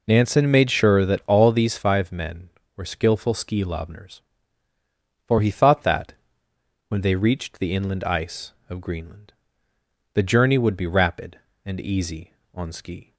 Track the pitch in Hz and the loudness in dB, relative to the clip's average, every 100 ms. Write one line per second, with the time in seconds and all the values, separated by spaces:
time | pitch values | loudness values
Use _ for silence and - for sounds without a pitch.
0 | - 113 120 147 143 135 131 - 107 98 | 4 4 4 2 4 4 4 2 4 4
1 | 95 98 - 104 117 113 113 - 101 98 | 2 -2 2 4 6 4 -2 -2 -2 0
2 | 92 87 80 82 90 _ _ - 90 - | -2 -8 -10 -12 -20 _ _ -16 -14 -2
3 | 113 107 123 107 - 104 95 82 87 85 | 0 2 -2 -6 -4 -4 -4 -6 -10 -14
4 | 95 - _ _ _ _ _ _ _ _ | -20 -20 _ _ _ _ _ _ _ _
5 | _ _ _ 117 104 - 139 151 - 78 | _ _ _ 0 0 2 2 4 0 -4
6 | - _ _ _ _ _ _ _ _ 101 | -6 _ _ _ _ _ _ _ _ -2
7 | 95 92 110 - - _ 90 95 98 95 | 0 2 0 0 -6 _ -4 -4 -4 -6
8 | 87 85 82 - - _ _ 92 87 82 | -4 -4 -6 -12 -18 _ _ -12 -8 -10
9 | 82 104 104 _ _ _ _ _ _ _ | -12 -20 -20 _ _ _ _ _ _ _
10 | _ - 95 117 127 135 117 95 - 95 | _ -4 2 2 4 2 0 -2 -2 0
11 | 87 - - - _ _ 98 95 92 98 | 0 -2 -16 -18 _ _ -12 -10 -4 -4
12 | 85 80 - _ _ 90 85 82 - 90 | -4 -10 -16 _ _ -10 -10 -10 -14 -16
13 | - | -16